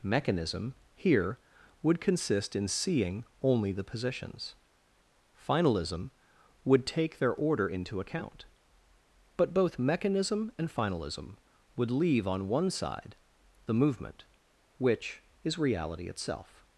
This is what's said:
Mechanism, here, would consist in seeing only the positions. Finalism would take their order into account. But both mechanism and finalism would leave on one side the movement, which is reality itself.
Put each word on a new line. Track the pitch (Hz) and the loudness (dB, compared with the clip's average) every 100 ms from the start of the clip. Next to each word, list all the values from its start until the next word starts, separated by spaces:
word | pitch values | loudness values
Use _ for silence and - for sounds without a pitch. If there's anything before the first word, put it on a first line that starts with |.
Mechanism, | 98 123 - 92 80 87 113 - _ | 0 0 0 -2 -2 -6 -8 -10 _
here, | - 196 120 90 123 _ - - _ | -2 4 4 2 -6 _ -20 -20 _
would | 151 170 | 0 2
consist | - 180 - 101 - | 2 0 0 0 0
in | 101 98 | -4 -2
seeing | - - 156 90 98 - _ | -2 0 0 0 -4 -10 _
only | 135 123 101 | 2 2 0
the | 95 | -4
positions. | 92 113 123 - - - - - _ _ _ _ _ _ _ _ | -6 -6 -6 -6 -12 -12 -14 -16 _ _ _ _ _ _ _ _
Finalism | - 143 165 101 80 85 131 _ _ _ _ _ | 0 4 4 4 0 -6 -8 _ _ _ _ _
would | 131 131 127 | 4 4 4
take | - 160 - | -2 -2 0
their | 131 | 0
order | - 151 151 95 | 2 0 2 0
into | 92 90 98 | -2 -6 -8
account. | - 165 - - - _ _ _ _ _ _ _ _ - | -6 -8 -10 -16 -20 _ _ _ _ _ _ _ _ 0
But | 170 | 2
both | 175 180 - | 4 2 2
mechanism | 127 180 202 196 196 214 220 - | 0 2 0 0 0 -2 -4 -4
and | 160 | -4
finalism | - 104 87 73 73 76 - _ _ _ | 0 -2 -2 -6 -8 -12 -16 _ _ _
would | - 117 | -4 0
leave | 127 175 123 95 | 2 2 2 2
on | 95 98 | -2 0
one | 127 185 | 0 0
side | - 73 50 - - _ _ _ _ | -2 -6 -6 -12 -20 _ _ _ _
the | - | -2
movement, | 113 147 120 55 - - _ _ _ _ _ | 4 4 2 -10 -14 -20 _ _ _ _ _
which | 127 107 - - _ _ | 2 2 -2 -14 _ _
is | 165 165 | -6 0
reality | 143 92 80 82 87 | 0 0 -4 -6 -10
itself. | - - 87 - - _ | -8 -8 -8 -10 -20 _